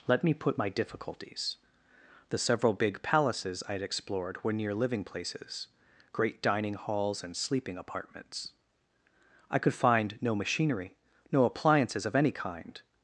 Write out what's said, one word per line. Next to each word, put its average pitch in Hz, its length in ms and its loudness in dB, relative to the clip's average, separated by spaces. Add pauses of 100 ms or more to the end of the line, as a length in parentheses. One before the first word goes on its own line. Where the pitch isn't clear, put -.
Let 127 160 4
me 160 100 4
put - 260 0
my 107 100 0
difficulties. - 880 -6 (760)
The - 80 -2
several 113 360 4
big 104 280 0
palaces 117 680 0
I 104 60 -4
had 95 80 -4
explored 95 640 -6
were 110 80 0
near 107 220 -2
living 113 300 0
places, - 640 -10 (440)
great - 300 -2
dining 104 320 0
halls 101 500 -2
and 87 120 -12
sleeping 123 400 -4
apartments. - 760 -12 (1000)
I 139 80 0
could - 160 2
find 113 480 4
no 117 140 2
machinery, 101 600 -2 (360)
no 135 120 6
appliances 123 640 4
of 104 80 -2
any 139 180 4
kind. - 480 -10 (240)